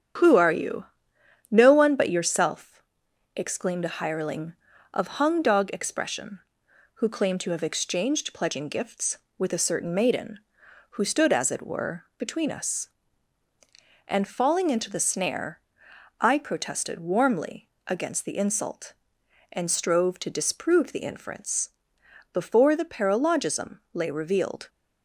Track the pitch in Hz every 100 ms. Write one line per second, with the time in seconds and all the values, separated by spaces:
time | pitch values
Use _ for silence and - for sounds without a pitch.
0 | _ - 339 220 170 160 - - - _
1 | _ _ _ _ _ 214 254 294 294 269
2 | - 175 170 - 165 - - _ _ _
3 | _ _ _ - - - 190 180 170 -
4 | 160 160 151 156 160 - _ _ _ -
5 | 185 - 302 339 277 202 196 - - -
6 | - - - 196 _ _ _ _ _ _
7 | 220 - 196 185 196 170 160 - - 180
8 | 233 302 - - 165 - 143 - 240 -
9 | - - _ _ 185 175 - 170 175 175
10 | 247 - - 208 _ _ - - _ -
11 | 202 - 311 143 135 - - - - 170
12 | _ _ 226 320 302 - - - - _
13 | _ _ _ _ _ _ _ _ _ _
14 | - 202 202 - 254 349 359 233 208 -
15 | - - 180 - 143 - _ _ - -
16 | - _ 226 285 285 165 - - - -
17 | 170 196 269 185 - - _ _ - 180
18 | 170 - - - 202 202 - - - _
19 | _ _ _ _ _ - 175 - - 170
20 | 185 180 - 151 - - - 349 - -
21 | - - - - - - - _ _ _
22 | _ - _ 180 - 220 277 311 330 -
23 | 196 208 311 330 156 - - - _ 170
24 | 156 147 156 196 - - - _ _ _